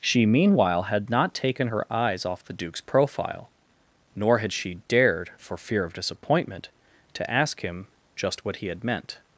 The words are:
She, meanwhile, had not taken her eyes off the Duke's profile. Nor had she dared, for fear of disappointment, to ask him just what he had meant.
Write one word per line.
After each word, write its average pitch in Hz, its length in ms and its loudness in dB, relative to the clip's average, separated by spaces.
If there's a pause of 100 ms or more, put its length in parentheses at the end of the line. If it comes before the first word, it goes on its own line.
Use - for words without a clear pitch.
She, 120 240 4
meanwhile, 110 580 4
had 104 260 -2
not 135 240 2
taken 131 340 -2
her 113 260 -2
eyes 110 340 -2
off 90 200 -6
the - 80 -14
Duke's 87 280 -8
profile. - 720 -2 (640)
Nor 107 240 4
had 107 140 -4
she 90 260 -8 (100)
dared, 110 500 2
for - 180 -12
fear 101 280 -2
of 82 80 -8
disappointment, - 760 -4 (460)
to - 140 -6
ask 139 320 0
him 90 260 -8 (300)
just - 280 -6
what 101 120 -4
he 104 100 -10
had 90 180 -8
meant. 117 340 -6 (180)